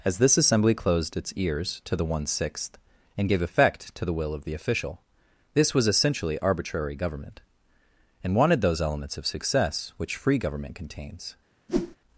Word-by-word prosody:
As 95 -2 0
this 130 +3 +7
assembly 115 -8 +6
closed 85 -7 -1
its - - -5
ears 85 -6 -3
to - - -2
the 85 - -2
one 80 -2 -3
sixth, - - -3 0.4
and 100 -1 -1
gave 95 -4 +1
effect 85 0 +2
to - - -6
the 90 - -2
will 75 -2 -4
of 70 -2 -10
the 75 - -6
official, 75 - -4 0.5
this 150 +1 +4
was 130 -6 +3
essentially 100 - +3
arbitrary 85 -6 -2
government, 75 -4 -8 0.8
and 95 +2 -1
wanted 155 +6 +5
those 85 -1 +1
elements 75 -2 -4
of - - -11
success - - 0
which - - -5
free 135 +1 +1
government 75 - -6
contains. 75 -1 -12
85 Hz, 170 wpm, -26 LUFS, 75-110 Hz, 0.8 s, this